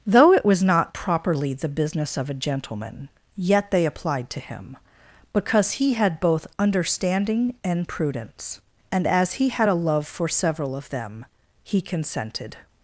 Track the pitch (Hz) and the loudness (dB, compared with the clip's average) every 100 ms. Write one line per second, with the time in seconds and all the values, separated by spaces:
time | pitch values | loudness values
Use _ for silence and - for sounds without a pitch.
0 | - 233 320 381 208 185 185 170 - - | 6 8 8 8 4 4 4 4 0 -6
1 | - 165 - 151 143 135 156 143 151 160 | -2 0 0 0 -2 -4 -4 -2 -2 -2
2 | 151 - 135 139 147 135 - 107 107 - | -4 -4 -6 -4 -4 -4 -6 -10 -10 -12
3 | 139 _ _ - 180 202 202 185 160 - | -16 _ _ -6 2 2 4 2 2 0
4 | 170 139 123 - - 104 101 131 _ _ | -4 -4 -4 -10 -10 -12 -12 -18 _ _
5 | - - _ 208 - 220 196 - 277 226 | -20 -20 _ -4 2 2 2 0 0 2
6 | 202 160 175 156 - - 202 190 175 - | 0 2 0 0 -2 -2 0 0 -2 -2
7 | 180 185 202 220 247 247 185 175 170 - | -2 -2 -2 0 -2 -4 -4 -2 -4 -2
8 | 151 127 113 - - - _ _ _ 185 | -2 -2 -10 -14 -14 -14 _ _ _ -2
9 | 175 180 185 - 262 - 214 175 165 151 | 2 2 0 0 -2 2 2 2 2 0
10 | 143 - 165 - 170 156 139 135 - 127 | -2 -4 -4 0 -2 -2 -6 -6 -8 -8
11 | 110 110 135 _ _ _ - 196 - 170 | -8 -12 -18 _ _ _ -2 -2 -2 -6
12 | 156 139 113 - 110 - - _ | -4 -6 -6 -8 -12 -14 -20 _